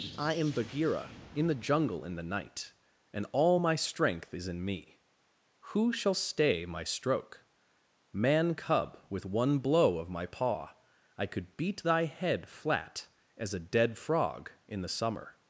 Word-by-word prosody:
"I 150 +2 +1
am 160 -2 +1
Bagheera 140 +4 -1 0.2
in 150 +2 +2
the 160 -2 +3
Jungle 140 +5 +1
in 90 +1 -7
the 85 - -7
night, 95 +3 -6 0.4
and 105 0 -4
all 170 +6 +6
my 165 -2 +3
strength 155 - 0
is 90 +1 -6
in 90 -1 -6
me. 95 -3 -6 0.7
Who 220 +4 +3
shall 200 -4 +2
stay 155 - +2
my 85 -1 -7
stroke? - - -2 0.7
Man 155 - +4
cub, - - 0
with 95 0 -6
one 120 +9 +2
blow 135 - +5
of 80 +2 -7
my 85 -1 -5
paw 125 +7 -3 0.4
I - - -1
could 90 +1 -8
beat 185 +6 -3
thy 165 0 +4
head 165 +2 -2
flat - - -2 0.3
as 105 -3 -5
a 85 -3 -6
dead 115 +2 +3
frog 160 +5 -1 0.2
in 100 -3 -6
the 90 - -6
summer!" 115 -2 -3
125 Hz, 165 wpm, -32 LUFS, -, 0.7 s, all